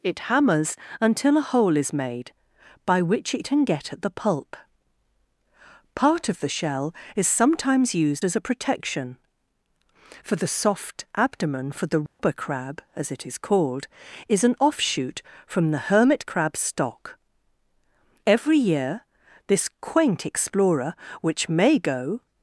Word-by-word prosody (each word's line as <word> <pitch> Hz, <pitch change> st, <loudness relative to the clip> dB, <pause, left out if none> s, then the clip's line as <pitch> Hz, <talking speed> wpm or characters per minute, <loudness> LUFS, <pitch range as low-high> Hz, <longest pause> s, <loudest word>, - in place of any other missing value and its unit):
It 180 Hz, -, -3 dB
hammers 225 Hz, -, +2 dB, 0.2 s
until 225 Hz, +7 st, +4 dB
a 300 Hz, -, 0 dB
hole 215 Hz, -11 st, +3 dB
is 145 Hz, -1 st, -1 dB
made 125 Hz, -3 st, -5 dB, 0.5 s
by 180 Hz, 0 st, +3 dB
which 205 Hz, +9 st, 0 dB
it -, -, -7 dB
can 285 Hz, +1 st, +2 dB
get -, -, -3 dB
at -, -, -14 dB
the -, -, -2 dB
pulp. -, -, -3 dB, 1.4 s
Part 315 Hz, -1 st, +2 dB
of 190 Hz, -, -2 dB
the 145 Hz, -, -3 dB
shell 145 Hz, +1 st, -3 dB, 0.2 s
is 195 Hz, -5 st, +2 dB
sometimes 265 Hz, -1 st, +4 dB
used 150 Hz, -2 st, 0 dB
as 190 Hz, +2 st, 0 dB
a -, -, 0 dB
protection 160 Hz, -, -4 dB, 1.1 s
for -, -, -2 dB
the -, -, -2 dB
soft 205 Hz, -2 st, -1 dB
abdomen 155 Hz, -, -1 dB
for 165 Hz, -, -5 dB
the 165 Hz, -1 st, 0 dB
robber 150 Hz, 0 st, -3 dB
crab, 135 Hz, -1 st, -7 dB
as 150 Hz, -3 st, -6 dB
it 135 Hz, -1 st, -9 dB
is 125 Hz, -, -7 dB
called, 145 Hz, -10 st, 0 dB, 0.4 s
is 210 Hz, -2 st, +2 dB
an 240 Hz, 0 st, +5 dB
offshoot 290 Hz, +2 st, +1 dB, 0.2 s
from 165 Hz, -4 st, 0 dB
the 150 Hz, +5 st, -3 dB
hermit 240 Hz, +7 st, +5 dB
crab 155 Hz, -3 st, -2 dB
stock. -, -, -3 dB, 1.1 s
Every 235 Hz, +10 st, +5 dB
year 170 Hz, -, 0 dB, 0.4 s
this -, -, +3 dB
quaint 330 Hz, -, +1 dB
explorer, 175 Hz, -5 st, +1 dB, 0.3 s
which 160 Hz, 0 st, -1 dB
may 215 Hz, -, +5 dB
go 145 Hz, -, -4 dB
185 Hz, 140 wpm, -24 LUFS, -, 1.4 s, an